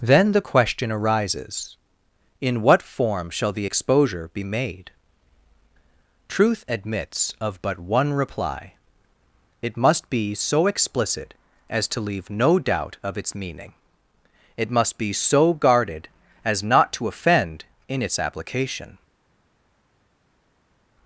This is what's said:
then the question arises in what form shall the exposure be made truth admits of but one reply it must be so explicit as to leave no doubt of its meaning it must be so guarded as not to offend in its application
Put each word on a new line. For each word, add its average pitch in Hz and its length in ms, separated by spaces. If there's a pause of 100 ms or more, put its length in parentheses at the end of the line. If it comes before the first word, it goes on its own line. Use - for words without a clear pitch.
then 156 300
the - 100
question 117 540
arises 107 800 (640)
in 123 220
what 143 200
form 98 480
shall 107 220
the 101 140
exposure 98 720
be 101 80
made 98 480 (1400)
truth 220 400
admits 104 720
of 107 220
but 95 160
one 120 340
reply 98 600 (880)
it 120 120
must - 360
be 104 240
so 156 320
explicit - 680 (380)
as 110 180
to - 120
leave 101 280
no 127 300
doubt 85 440
of 98 140
its - 180
meaning 95 380 (840)
it 113 140
must 117 300
be 101 140
so 160 420
guarded 120 540 (340)
as 107 180
not 123 300
to 120 160
offend 98 560 (240)
in 131 140
its 101 180
application 95 800 (2000)